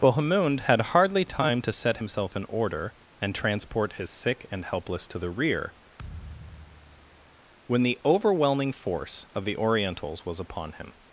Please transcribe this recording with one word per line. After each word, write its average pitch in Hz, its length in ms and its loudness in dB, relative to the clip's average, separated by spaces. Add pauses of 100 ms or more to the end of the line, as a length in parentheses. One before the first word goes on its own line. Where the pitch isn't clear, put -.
Bohemund 147 600 4
had 117 200 4
hardly 190 460 4
time 123 340 0
to 117 140 -2
set - 240 0
himself 104 400 -4
in 98 120 -4
order, 101 460 -2 (260)
and 98 140 -2
transport 104 600 0
his - 180 -6
sick - 400 -2
and 92 120 -4
helpless 90 440 -4
to - 100 -10
the 87 140 -4
rear, 113 420 -2 (1900)
when 123 160 4
the 123 200 2
overwhelming 147 720 4
force - 540 -4 (100)
of 98 80 -2
the 104 140 -2
Orientals 98 680 0
was 87 160 -6
upon 82 340 -8
him. - 200 -14 (180)